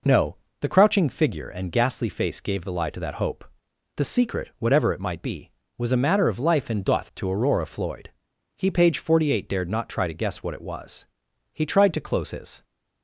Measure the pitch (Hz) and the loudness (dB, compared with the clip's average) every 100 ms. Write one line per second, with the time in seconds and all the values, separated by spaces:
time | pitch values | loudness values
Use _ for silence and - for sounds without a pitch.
0 | 143 120 76 - _ _ - 185 208 208 | 6 4 4 -4 _ _ 2 6 6 6
1 | 151 - 147 82 60 90 92 117 127 - | 0 2 0 0 -8 -6 -2 0 0 0
2 | 113 - 92 - - 98 90 90 80 90 | -6 -2 -2 -2 -4 -4 -2 -2 -4 -4
3 | 82 - 90 - - _ _ _ _ - | -6 -2 -4 -4 -16 _ _ _ _ -4
4 | 143 - 240 85 - _ 117 143 117 85 | 0 2 0 -2 -6 _ 2 4 2 0
5 | 92 87 135 85 - _ _ - 120 123 | -4 -4 -6 -8 -12 _ _ -6 0 2
6 | 143 202 147 101 147 160 - 107 98 110 | 2 2 2 0 0 0 0 -2 0 0
7 | - - 95 95 131 104 80 - 87 60 | -2 -6 -2 0 0 0 -2 -4 -4 -6
8 | - _ _ _ _ _ 190 180 175 - | -14 _ _ _ _ _ -2 4 2 2
9 | - 165 156 113 - 95 90 107 - - | 2 2 2 0 -2 -4 -2 -4 -4 -4
10 | 90 82 107 - 87 73 90 82 - - | -4 -2 -4 -4 -6 -6 -8 -10 -10 -14
11 | - _ _ _ _ - 151 196 202 151 | -14 _ _ _ _ -6 0 4 4 2
12 | - 98 78 73 - - _ _ _ _ | -2 -2 -2 -6 -8 -10 _ _ _ _